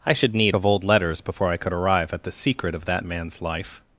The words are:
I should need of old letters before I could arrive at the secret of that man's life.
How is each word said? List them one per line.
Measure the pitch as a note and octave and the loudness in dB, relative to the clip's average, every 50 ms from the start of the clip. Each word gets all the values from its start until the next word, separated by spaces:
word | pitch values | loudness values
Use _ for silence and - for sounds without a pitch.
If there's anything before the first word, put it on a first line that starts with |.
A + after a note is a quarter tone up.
| _ | _
I | D3 D3+ | 0 2
should | - - A#2 G#2+ | 2 2 2 4
need | A2+ A2 G#2 G2+ | 4 4 4 4
of | G2 F#2 | 4 4
old | G2+ G2+ F#2+ F#2+ | 4 2 2 4
letters | G2 G#2+ G#2 F2 E2+ D#2+ - | 4 4 4 4 2 -2 -4
before | - - F2+ - G2 | -6 -8 -2 0 0
I | F2+ E2+ | 0 0
could | E2+ - - F2+ | 0 -2 -4 -2
arrive | F2 F2+ F#2+ F#2+ F2+ E2 - - | 0 2 2 2 2 2 -2 -6
at | F2+ - | -8 -8
the | F#2 - | -8 -8
secret | - - C#3+ C3 - - F2 D#2+ | -2 -2 -2 0 0 -2 -4 -4
of | E2 E2 | -4 -4
that | F2+ F2+ F#2 - | -2 -4 -2 -2
man's | F2+ F2 E2+ E2 E2 - - F2 | -4 -6 -6 -6 -8 -8 -6 -6
life. | E2 D#2+ E2 F#2+ - - - _ _ _ | -4 -4 -6 -8 -10 -14 -20 _ _ _